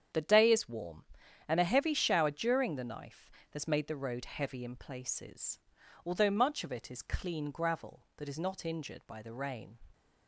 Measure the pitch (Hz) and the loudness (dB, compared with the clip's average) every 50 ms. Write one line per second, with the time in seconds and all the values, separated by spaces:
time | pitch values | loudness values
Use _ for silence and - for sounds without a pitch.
0 | _ _ - 160 151 - 208 214 220 233 226 214 - - 120 110 98 85 78 80 | _ _ -4 -4 4 8 8 8 10 8 6 4 4 -6 -8 -8 -6 -8 -10 -14
1 | - - - - - - - - - - 160 170 175 170 214 277 277 320 302 - | -18 -20 -20 -20 -20 -20 -20 -18 -2 2 4 4 4 6 4 4 4 4 0 0
2 | - - 208 170 156 147 147 - - 233 247 269 269 202 156 127 123 120 113 - | 2 4 4 4 4 2 0 0 0 2 2 2 2 0 -2 -4 -4 -6 -6 -8
3 | - 113 - - - - - - - _ - 151 - - 156 151 147 - 156 139 | -10 -14 -18 -20 -20 -20 -20 -20 -20 _ -8 -6 0 0 0 0 0 -2 -6 -4
4 | 135 127 120 123 - - - - 143 131 - 123 123 120 127 127 - - 139 127 | -2 -4 -4 -4 -6 -8 -4 -4 -4 -4 -4 -8 -8 -8 -10 -12 -10 -10 -10 -8
5 | 127 - - - - - - - - - - _ _ _ _ _ - - - - | -6 -6 -6 -6 -10 -14 -12 -10 -8 -8 -8 _ _ _ _ _ -20 -20 -20 -10
6 | _ 170 180 185 214 202 202 208 247 294 294 - - 139 131 113 - - 127 - | _ -4 2 4 4 4 6 4 2 2 2 -4 -6 -6 -6 -8 -8 -10 -12 -12
7 | - - - - - 180 170 156 147 147 139 - 165 165 165 - - - - - | -2 0 0 0 0 -2 -4 -2 -4 -4 -4 -2 0 0 0 -2 -6 -14 -14 -16
8 | _ _ _ - 147 143 139 151 170 190 185 - - 165 165 165 143 - - - | _ _ _ -10 -8 -8 -4 -4 -4 -4 -4 -4 -6 -4 -4 -4 -6 -8 -12 -14
9 | _ - 214 - 110 113 113 123 139 139 131 113 - - 220 - - - - _ | _ -12 -12 -12 -10 -10 -6 -6 -6 -4 -6 -8 -10 -14 -16 -20 -20 -20 -20 _
10 | _ _ _ _ _ | _ _ _ _ _